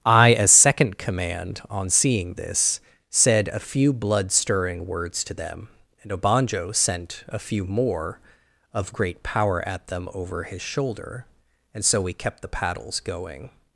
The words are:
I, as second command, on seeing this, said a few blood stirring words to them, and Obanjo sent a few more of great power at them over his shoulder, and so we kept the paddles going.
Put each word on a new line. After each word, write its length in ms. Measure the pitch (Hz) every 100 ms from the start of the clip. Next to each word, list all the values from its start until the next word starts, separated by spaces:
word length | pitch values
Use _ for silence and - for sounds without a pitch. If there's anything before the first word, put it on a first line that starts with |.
I, 280 | 113 113 117
as 180 | 113 101
second 460 | - 143 - 123 -
command, 640 | - 90 87 87 87 98 -
on 200 | 101 95
seeing 440 | - 139 113 87
this, 460 | - 82 - - - _ _ _
said 400 | - 131 110 101
a 100 | 107
few 340 | - 139 139
blood 380 | 123 104 104 95
stirring 560 | - - 98 90 87 90
words 360 | 87 87 -
to 80 | -
them, 360 | - 82 80 - _ _ _
and 100 | 104
Obanjo 640 | 95 101 120 127 95 87
sent 500 | - - 87 87 - -
a 100 | 107
few 280 | - 107
more 540 | 95 104 127 87 82 - - _ _ _ _
of 200 | 107 98
great 280 | - 92 90
power 460 | - 113 104 87 -
at 200 | 92 -
them 220 | 90 90
over 300 | 98 90 87
his 180 | 82 92
shoulder, 680 | - - 135 107 - 123 - _ _ _ _
and 120 | 113
so 160 | - 107
we 120 | 92
kept 280 | - 113 -
the 60 | -
paddles 520 | - 90 90 - -
going. 520 | - 87 90 69 127 _ _